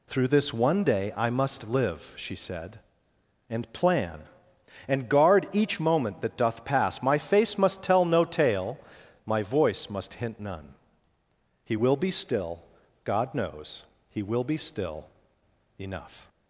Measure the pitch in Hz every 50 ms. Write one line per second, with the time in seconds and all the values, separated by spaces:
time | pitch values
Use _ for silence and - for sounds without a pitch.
0 | _ _ - 135 127 127 143 143 135 - - 113 117 139 175 202 202 147 113 98
1 | 98 104 - 101 113 117 120 131 135 131 - - 113 104 117 135 123 98 82 80
2 | - - - - - - 98 - - - 92 82 80 95 107 107 _ _ _ _
3 | _ _ _ _ _ _ _ _ _ _ 113 117 117 - - - - 180 180 147
4 | 98 85 82 76 80 - - _ _ _ _ _ _ _ - - - - 135 139
5 | 127 107 143 143 151 175 202 196 - - - 208 214 - - - 156 160 165 156
6 | 123 107 95 - - 107 - - 123 117 - - - - 143 131 110 92 - -
7 | - 131 147 151 - - 202 208 226 - - - 196 185 - - - - 185 185
8 | 180 170 165 165 170 170 - - 156 123 104 95 92 107 135 - - - - -
9 | - - _ _ _ - 110 110 104 95 123 151 156 120 95 - - - 101 98
10 | - - - - 123 113 107 - 104 101 90 78 73 69 67 _ _ _ _ _
11 | _ _ _ _ _ _ _ _ _ _ _ _ _ - 117 104 117 127 139 139
12 | 180 190 180 - - - 131 104 90 82 85 - - - _ _ _ _ _ _
13 | _ - 104 104 123 127 - 131 101 80 73 76 - - - - - _ _ _
14 | _ _ _ 110 101 98 113 120 127 131 156 160 - - - - 95 82 78 78
15 | 76 - _ _ _ _ _ _ _ _ _ _ _ _ _ - 95 95 95 82
16 | - - - - - _ _ _ _